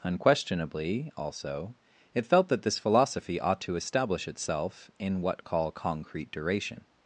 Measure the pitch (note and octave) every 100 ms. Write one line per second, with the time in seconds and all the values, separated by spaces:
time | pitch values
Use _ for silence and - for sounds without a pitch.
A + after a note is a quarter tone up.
0 | F2+ F2+ - C#3+ - F2+ D#2+ D#2 D#2+ A2+
1 | D#3 - D2+ - C#2 C#2+ F#2+ - _ _
2 | _ A#2+ A#2 F3+ F#3 A#2+ A2 - G#2+ A2
3 | C3+ - - E2+ F2 F#2 - - - C3
4 | B2+ E2+ - D2 - D#2 F2 - - _
5 | G2 F#2+ F2+ - - E2+ D#2+ - F2+ D#2
6 | D2+ D#2+ C#2 D#2+ D#2 G2+ - A#1 - _